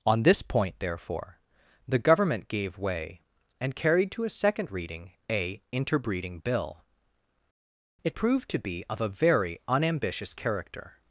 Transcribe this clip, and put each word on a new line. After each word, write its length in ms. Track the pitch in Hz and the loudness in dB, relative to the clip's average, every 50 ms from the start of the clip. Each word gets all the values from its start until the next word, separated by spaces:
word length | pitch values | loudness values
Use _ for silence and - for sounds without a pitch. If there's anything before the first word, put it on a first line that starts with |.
| _ | _
On 200 | 110 110 110 113 | 2 2 6 6
this 180 | 156 202 - | 6 6 6
point, 380 | - - - 120 101 90 - _ | 2 0 0 0 0 0 -4 _
therefore, 580 | 98 87 85 82 - - 85 - - - - _ _ _ _ _ _ _ _ _ _ | -4 -4 -4 -6 -6 -6 -6 -6 -6 -10 -18 _ _ _ _ _ _ _ _ _ _
the 120 | - 131 123 | 0 0 2
Government 480 | - 156 160 170 202 175 123 98 - | 6 6 6 6 6 0 0 -2 -4
gave 320 | _ - 104 98 92 87 95 | _ -4 -4 -4 -4 -4 -4
way 420 | 98 95 90 85 80 82 90 - _ _ _ _ _ _ _ _ | -2 -2 -2 -2 -6 -8 -12 -18 _ _ _ _ _ _ _ _
and 160 | 127 135 127 | -6 -6 -4
carried 360 | - - 156 165 180 202 196 - | 0 2 4 4 4 2 0 -2
to 100 | - 226 | -6 -4
a 60 | 214 | -4
second 420 | - - - 202 208 - 190 - | -2 2 0 2 2 0 -6 -4
reading 400 | 95 92 87 82 82 82 87 98 _ _ _ - | -6 -6 -6 -6 -10 -12 -14 -18 _ _ _ -2
a 320 | 113 104 87 90 98 - _ _ | -2 -2 -2 -4 -6 -10 _ _
interbreeding 680 | - 127 139 - 156 143 123 117 98 90 87 90 90 85 | -4 -2 0 0 0 -2 0 -2 -2 -2 -4 -6 -10 -6
Bill. 440 | _ 120 127 107 82 - - - _ _ _ _ _ _ _ _ _ _ _ _ _ _ _ _ _ _ _ _ _ _ _ _ _ | _ -2 -2 -2 -2 -4 -10 -16 _ _ _ _ _ _ _ _ _ _ _ _ _ _ _ _ _ _ _ _ _ _ _ _ _
It 120 | 165 - | -6 -4
proved 340 | - - 233 262 262 - - | 0 0 2 2 0 0 -4
to 100 | - 135 | -6 -4
be 240 | - 101 87 87 98 - | -4 -4 -6 -6 -6 -8
of 100 | 110 - | -4 -2
a 100 | 113 104 | -2 -4
very 500 | 101 - 156 170 156 117 95 85 85 - _ | 0 2 4 4 4 4 2 0 -4 -8 _
unambitious 680 | - 127 139 160 165 165 147 - 95 - - 104 - - | 0 2 2 2 2 0 0 -2 -2 -2 -2 -4 -4 -6
character. 600 | - - 123 107 95 - - - - - - - _ _ _ | -2 -2 -2 -2 -2 -6 -8 -14 -14 -14 -14 -20 _ _ _